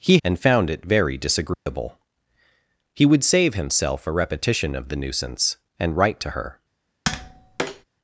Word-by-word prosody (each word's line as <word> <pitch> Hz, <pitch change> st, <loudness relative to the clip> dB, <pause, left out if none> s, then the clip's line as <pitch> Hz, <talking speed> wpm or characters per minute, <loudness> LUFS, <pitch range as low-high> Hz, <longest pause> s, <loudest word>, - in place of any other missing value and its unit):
He 185 Hz, 0 st, +8 dB
and 90 Hz, -1 st, -1 dB
found 120 Hz, -7 st, +4 dB
it 80 Hz, -, -6 dB
very 95 Hz, -8 st, +2 dB
disagreeable. 65 Hz, -, -3 dB, 1.0 s
He 145 Hz, -, +5 dB
would 145 Hz, -2 st, +5 dB
save 175 Hz, 0 st, +5 dB
himself 70 Hz, -, -1 dB
a -, -, -3 dB
repetition 70 Hz, -, -1 dB
of 65 Hz, +1 st, -9 dB
the 75 Hz, -, -5 dB
nuisance 65 Hz, -2 st, -1 dB, 0.2 s
and 85 Hz, -3 st, -2 dB
write -, -, +2 dB
to -, -, -6 dB
her. -, -, -9 dB
85 Hz, 140 wpm, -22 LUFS, -, 1.0 s, He